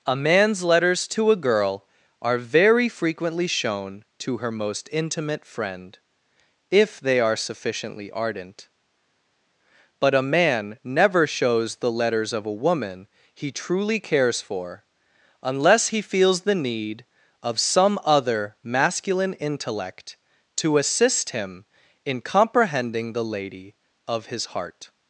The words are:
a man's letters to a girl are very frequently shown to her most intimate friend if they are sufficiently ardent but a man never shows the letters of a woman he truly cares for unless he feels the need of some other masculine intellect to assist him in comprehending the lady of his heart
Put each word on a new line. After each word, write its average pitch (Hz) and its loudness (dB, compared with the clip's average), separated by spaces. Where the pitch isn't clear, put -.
a 131 0
man's 180 2
letters 175 2
to 220 2
a 220 6
girl 104 0
are 120 0
very 202 4
frequently 165 -4
shown 101 -4
to 127 -4
her 117 -4
most 104 -6
intimate 156 -4
friend 92 -10
if 208 2
they 131 0
are 110 2
sufficiently 104 -8
ardent 101 -8
but 139 4
a 131 4
man 135 0
never 165 2
shows 117 0
the 123 -2
letters 113 0
of 107 -6
a 107 -6
woman 110 -2
he 143 -8
truly 208 -2
cares 127 0
for 90 -10
unless 139 4
he 220 -2
feels 185 2
the 202 0
need 110 -4
of 117 -4
some 196 4
other 120 2
masculine 180 0
intellect 123 -6
to 151 2
assist - 2
him 95 -6
in 127 -2
comprehending 139 0
the 117 -2
lady 98 -8
of 117 -4
his 117 -6
heart - -10